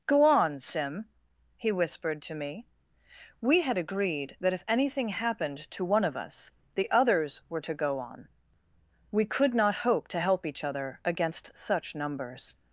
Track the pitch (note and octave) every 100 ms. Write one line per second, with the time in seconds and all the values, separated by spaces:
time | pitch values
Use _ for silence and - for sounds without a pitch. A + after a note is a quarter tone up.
0 | - C#4+ D4+ C#4 E3 C#3+ - E3+ C#3 E3
1 | A3+ _ _ _ _ _ A3+ F#3 E3 -
2 | E3 D3+ - D#3 C#3+ F3 - _ _ _
3 | _ - - _ A3+ F4 C#4+ F#3+ D#3 G3
4 | G3 D3 C#3 - F#3 F#3 - A#3 C#4 C4+
5 | A3+ F3+ A#3 G#3+ D3+ C#3+ - - F3+ G#3
6 | F#3 C3 F2 - - _ _ - F#3+ A#3
7 | B3+ F3+ D3+ - _ E3 D3+ D3+ D3 C#3
8 | A#2+ A#2 - _ _ _ _ _ _ _
9 | _ G#3 G#3+ - C#4 A#3+ G#3 G3+ B3 F#3+
10 | - F3 F3 F#3+ D#3 C#3+ D3 C#3 C3+ -
11 | - E3+ E3 D#3+ - - - F3+ - D#3
12 | D3 C#3+ B2 - - - _